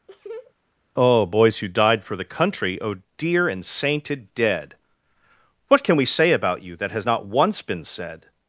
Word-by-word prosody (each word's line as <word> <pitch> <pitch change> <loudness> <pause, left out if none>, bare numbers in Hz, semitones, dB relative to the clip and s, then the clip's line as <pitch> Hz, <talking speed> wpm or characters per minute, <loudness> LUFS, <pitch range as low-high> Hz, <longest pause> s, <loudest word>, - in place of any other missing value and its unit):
Oh, 125 -5 +5
boys 110 +4 +3
who 105 - -6
died 110 +2 +3
for 105 - -8
the 95 - -7
country, 160 - -2
Oh, 105 -2 -5 0.2
dear 175 +2 +1
and 95 -1 -6
sainted 145 -3 -3
dead! - - -2 0.9
What 280 0 +6
can 190 -10 +3
we 135 -4 +2
say 160 +6 +4
about 90 +1 -1
you 90 -2 -14
That 100 +4 -6
has 110 +1 -6
not 115 -3 -1
once 140 - +1
been 80 -4 -8
said? - - -11
115 Hz, 170 wpm, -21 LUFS, 100-150 Hz, 0.9 s, What